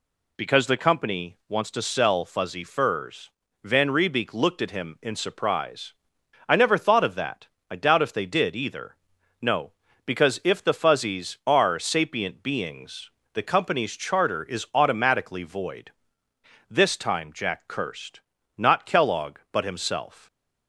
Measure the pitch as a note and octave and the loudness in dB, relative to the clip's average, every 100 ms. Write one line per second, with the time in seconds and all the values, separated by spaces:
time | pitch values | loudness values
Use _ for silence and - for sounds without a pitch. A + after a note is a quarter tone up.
0 | _ _ _ - G#2 C3+ A#2+ B2+ D#3+ D#3+ | _ _ _ -12 2 2 4 2 4 2
1 | A#2 F#2 F2 _ _ G#2+ A2 A#2+ - - | 0 -4 -6 _ _ -4 -4 -6 -4 2
2 | A2+ F#2 E2+ - F2+ F2+ E2+ - B2+ E2 | 2 2 -2 -4 -4 -6 -10 -2 0 -2
3 | B1 - - _ _ _ G2+ B2+ C#3+ C#3 | -8 -16 -20 _ _ _ 0 2 2 0
4 | F#3 C3 G#2+ A2+ E3+ F3 A2 G2 E2+ D#2 | 0 -2 -4 0 0 0 -6 -4 -8 -10
5 | A2+ G#2+ - - G#2+ F2+ C2 B1 - _ | -10 -8 -10 -4 -2 -2 -4 -12 -18 _
6 | _ _ _ _ - D#3+ A#3+ G3+ - A3+ | _ _ _ _ 0 4 4 4 4 4
7 | C#3 F#2 D2+ - - _ _ F2+ C#3+ D#3+ | 4 -4 -6 -8 -20 _ _ -2 2 4
8 | C#3 A2 F#2+ D#3 G2+ G#2+ B2+ D2+ G1+ _ | 2 -2 -2 0 0 -2 -8 -10 -14 _
9 | _ _ _ _ A#2 F#2+ C#2+ _ _ _ | _ _ _ _ -2 -2 -4 _ _ _
10 | - B2 D3 - E3+ G3 - - E3 C#3+ | -8 2 2 4 0 0 0 2 4 4
11 | A#2 F#2+ E2+ - - C#3+ G#2 E2 - D#3+ | 0 -6 -8 -6 2 4 4 0 -2 -2
12 | D#3+ A#2+ F#2 - C3 C#3 E2+ C2+ D2+ - | -2 -4 -6 -6 -6 -4 -6 -10 -16 -18
13 | - _ _ G#2+ - F#3+ F#3 C#3+ G#2+ - | -18 _ _ -8 0 -2 0 -4 -4 -8
14 | - F#3+ E3 E2 D#2 A#2 - C3 D3 A2 | -2 0 0 -2 -6 -8 -2 2 2 2
15 | B2+ B2+ - F#2 E2+ G2 F2+ B1+ - _ | 2 0 -2 -10 -8 -8 -8 -10 -18 _
16 | _ _ _ _ _ - _ A#2 F#3+ - | _ _ _ _ _ -20 _ 2 2 2
17 | A2+ F2 D#2 - G2 E2+ - - D2+ - | -2 -4 -4 -6 -4 -4 -8 -8 -6 -8
18 | - - _ _ _ - A#2+ D#3 - F3+ | -18 -20 _ _ _ 0 2 2 2 4
19 | C#3 E2+ D2 - _ A2 G2 F2+ - E2+ | 4 0 -4 -12 _ -4 -4 -6 -4 -4
20 | G1+ - _ _ _ _ | -6 -18 _ _ _ _